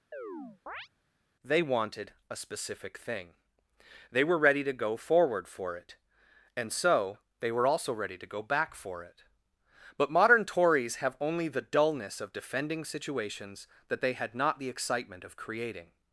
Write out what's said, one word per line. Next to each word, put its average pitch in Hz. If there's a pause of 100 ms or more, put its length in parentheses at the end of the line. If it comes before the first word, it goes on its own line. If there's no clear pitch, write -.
(1400)
They 151
wanted 110 (140)
a 113
specific -
thing; 92 (760)
they 127
were 165
ready 143
to 139
go 113
forward 143
for 90
it, - (600)
and 113
so 110 (200)
they 117
were 120
also 143
ready 98
to 90
go 104
back 147
for 87
it. - (720)
But 143
modern 208
Tories 151
have 135
only 165
the 131
dullness 143
of 104
defending 151
situations 107 (180)
that 117
they 127
had 117
not 143
the 131
excitement 107
of 98
creating. 110 (200)